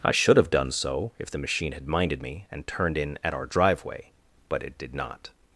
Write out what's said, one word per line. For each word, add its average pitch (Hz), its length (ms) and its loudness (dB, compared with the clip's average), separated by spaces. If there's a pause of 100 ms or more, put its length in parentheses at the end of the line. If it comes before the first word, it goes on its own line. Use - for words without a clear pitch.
I - 80 4
should - 260 6
have 78 120 6
done 67 220 2
so 69 480 -4
if - 100 -10
the - 80 -6
machine 71 360 -4
had 71 140 -10
minded 76 360 0
me 73 300 -10
and 78 160 -10
turned 82 300 0
in 73 260 -4
at 80 100 0
our 65 140 -6
driveway, - 680 0 (360)
but - 160 -4
it 67 140 -12
did 65 160 -12
not. 67 380 -10 (240)